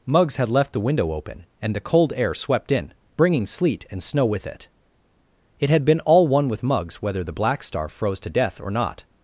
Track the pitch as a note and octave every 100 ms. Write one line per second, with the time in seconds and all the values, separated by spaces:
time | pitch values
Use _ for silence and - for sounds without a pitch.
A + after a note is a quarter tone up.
0 | - D#3 E3+ - A#2 B2+ C#3 A2+ A2 D3
1 | E2 D#2 - - - _ A2 G#2 - E3
2 | D#3+ - G#2+ D#2 - B2 - C3+ D2 _
3 | _ - F3 D#3 G2+ - F3+ G2 - F#2+
4 | - C#3+ A#2+ G#2 - - - _ _ _
5 | _ _ _ _ _ _ C#3 D#3 C3+ D#3+
6 | - F3 E3 C#3 C#3 G#2+ B2+ B2 E2+ -
7 | G#2 F#2+ F2 D#2+ A2 C#3 - D#2+ D#2 -
8 | G#2+ F#2+ - G2 A2+ - G2 A2 G#2 -
9 | _ _